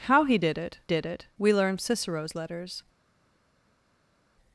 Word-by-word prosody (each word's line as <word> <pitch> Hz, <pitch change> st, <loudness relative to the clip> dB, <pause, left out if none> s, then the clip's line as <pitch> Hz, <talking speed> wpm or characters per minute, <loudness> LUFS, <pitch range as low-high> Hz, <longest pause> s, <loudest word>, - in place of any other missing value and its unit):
How 275 Hz, +4 st, +7 dB
he 250 Hz, -7 st, +4 dB
did 165 Hz, -5 st, 0 dB
it 170 Hz, -, -8 dB
did 160 Hz, -3 st, 0 dB
it 170 Hz, +2 st, -8 dB
we 210 Hz, +1 st, +6 dB
learn 190 Hz, -2 st, +3 dB
Cicero's 175 Hz, -9 st, -2 dB
letters. 170 Hz, +2 st, -8 dB
180 Hz, 130 wpm, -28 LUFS, 165-210 Hz, -, How